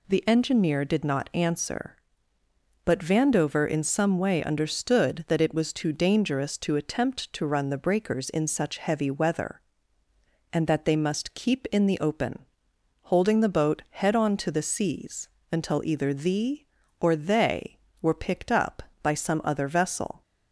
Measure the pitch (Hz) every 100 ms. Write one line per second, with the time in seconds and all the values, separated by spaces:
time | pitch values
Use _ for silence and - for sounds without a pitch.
0 | - 190 - 233 247 240 175 143 139 156
1 | 147 139 - 165 170 170 - - - _
2 | _ _ _ _ _ _ _ _ - 170
3 | 165 202 277 226 151 147 147 156 151 -
4 | 202 180 190 170 - 151 156 - - 247
5 | 135 156 - 160 160 160 156 - 170 147
6 | 175 214 190 135 143 - - 147 - -
7 | 254 254 - - 151 147 139 139 - 214
8 | - 123 131 160 156 - 147 - - 151
9 | 139 139 160 165 - - _ _ _ _
10 | _ _ _ _ _ 170 160 156 - 156
11 | 151 151 - - - 262 - 202 196 190
12 | 156 147 123 - - _ _ _ _ _
13 | - 180 185 220 220 175 151 - - -
14 | 196 226 214 202 - 151 - - 196 -
15 | - - - _ _ 165 - 147 156 151
16 | 139 139 170 196 240 285 _ _ _ _
17 | 170 160 156 220 185 - - _ _ _
18 | 160 160 - 185 - 226 - - - _
19 | 151 151 - 156 - 143 139 170 180 -
20 | - - _ _ _